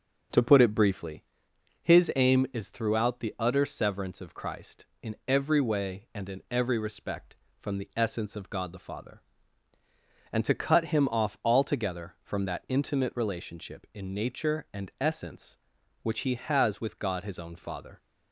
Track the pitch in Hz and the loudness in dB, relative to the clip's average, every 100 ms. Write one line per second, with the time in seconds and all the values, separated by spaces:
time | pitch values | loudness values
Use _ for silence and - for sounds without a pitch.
0 | _ _ _ - 117 139 120 110 104 95 | _ _ _ 2 8 8 8 6 2 2
1 | 82 76 _ _ _ _ _ _ - 170 | -8 -10 _ _ _ _ _ _ 6 6
2 | 170 135 127 131 131 117 - - 110 107 | 6 2 4 4 2 -4 -8 -4 0 2
3 | 120 - 113 - 117 139 143 - 104 98 | 0 -2 -6 -2 0 2 0 0 0 0
4 | 95 - 90 - 90 82 - - - _ | -6 -6 -12 -8 -8 -8 -12 -18 -20 _
5 | 113 - - 139 139 151 123 101 98 95 | -10 -8 0 0 2 2 2 0 -2 -6
6 | _ 104 95 95 _ 120 123 117 107 - | _ -8 -6 -8 _ -2 2 0 -2 -6
7 | - 82 - - _ _ - 98 95 - | -6 -8 -10 -20 _ _ -4 -4 -4 0
8 | 113 - 107 104 95 98 92 87 - 76 | 0 0 -6 -8 -6 -6 -6 -10 -10 -12
9 | - - _ _ _ _ _ _ _ _ | -12 -20 _ _ _ _ _ _ _ _
10 | _ _ _ 110 110 - - 165 - 156 | _ _ _ -2 0 -2 2 2 4 2
11 | 139 113 107 - 117 123 139 127 104 87 | 2 0 -2 -2 2 2 2 -2 -2 -4
12 | 85 _ - 101 95 90 - 131 139 139 | -10 _ -6 -2 -2 -4 -2 -2 0 -2
13 | 131 123 110 87 - 85 - 82 - 104 | -2 -2 -2 -4 -8 -12 -12 -14 -12 -10
14 | 95 98 120 - 156 151 - 101 98 _ | -6 -2 -4 -2 -4 -4 -6 -8 -8 _
15 | 147 - 82 - - - _ _ _ _ | -2 -2 -10 -10 -16 -16 _ _ _ _
16 | 113 110 131 123 - 143 117 101 110 - | -4 -2 -2 -4 0 2 2 0 -6 -4
17 | 98 92 95 90 82 82 - 76 73 - | -4 -4 -6 -8 -10 -10 -10 -10 -12 -20
18 | _ _ _ | _ _ _